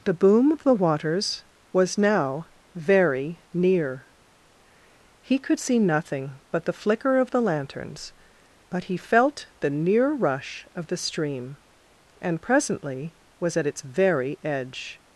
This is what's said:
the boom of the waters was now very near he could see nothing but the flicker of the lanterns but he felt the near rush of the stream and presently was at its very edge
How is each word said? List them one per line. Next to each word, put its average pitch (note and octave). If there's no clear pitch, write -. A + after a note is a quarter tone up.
the G3
boom A3
of D#4+
the C4
waters E3+
was F#3
now E3
very E3
near E3+
he B3+
could D4
see B3
nothing D3+
but E3
the F3
flicker A#3+
of B3+
the B3
lanterns D3+
but F3+
he F#3
felt A#3+
the D3
near G3
rush D3+
of E3+
the F3+
stream C#3+
and E3+
presently E3
was E3+
at D#3
its C#3+
very C#3+
edge C3+